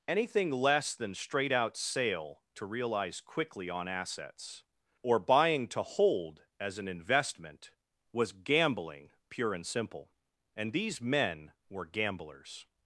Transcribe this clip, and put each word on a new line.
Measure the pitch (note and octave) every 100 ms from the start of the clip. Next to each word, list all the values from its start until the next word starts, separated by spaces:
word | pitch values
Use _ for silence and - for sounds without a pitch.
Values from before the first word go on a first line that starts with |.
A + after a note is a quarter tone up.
| -
Anything | F#3 A#3 G#3 F3+
less | B2+ C3+ C#3+ -
than | - G#2+
straight | F#2+ - C#3+ C3+
out | B2+ A2+ -
sale | - C#3 A#2+ F2 D2+ C#2+ _
to | -
realize | G2 A#2 A#2+ G#2 F#2+ -
quickly | - - D#3 G2+ F2+
on | F2 F2+
assets, | F#2 F2+ - D2 - - - _ _ _ _
or | B2 A2+
buying | F2 C3+ E3 D3+ A#2+
to | A#2+
hold | - - G3+ G#2+ E2 D2+ _ _
as | G2+ F#2+
an | F#2+
investment, | F2 E2 C3+ C#3 - E2 D2 - _ _ _ _
was | A#2 A2+
gambling | G2 F#2 D3+ D#3+ G#2 D#2+ C#2+ D2 _ _
pure | - A2+
and | F2+
simple, | E2+ A#2+ G#2+ D#2 - _ _ _ _
and | - A2
these | D3 A3 D3+
men | A#2 C#3+ G#2+ D#2 D2+ _ _
were | F#2+
gamblers. | E2 G#2+ G#2+ F#2 D#2 C#2+ - - - _